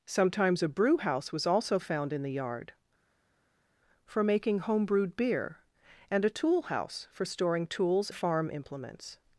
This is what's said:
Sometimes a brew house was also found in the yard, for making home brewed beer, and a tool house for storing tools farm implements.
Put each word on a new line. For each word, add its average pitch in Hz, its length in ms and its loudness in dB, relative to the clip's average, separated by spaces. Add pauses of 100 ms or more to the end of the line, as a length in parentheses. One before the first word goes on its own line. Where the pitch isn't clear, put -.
Sometimes 185 560 2
a 165 80 2
brew 233 280 4
house 143 340 -2
was 156 160 -2
also 196 320 2
found 147 340 -2
in 143 80 -4
the 139 100 -4
yard, 127 420 -6 (1300)
for - 180 -2
making 208 360 2
home 214 260 0
brewed 196 300 0
beer, 196 440 -2 (520)
and 202 140 2
a 214 40 4
tool 330 340 2
house - 480 -6
for - 140 -4
storing 170 420 0
tools 190 460 0
farm 160 360 0
implements. 135 680 -12 (180)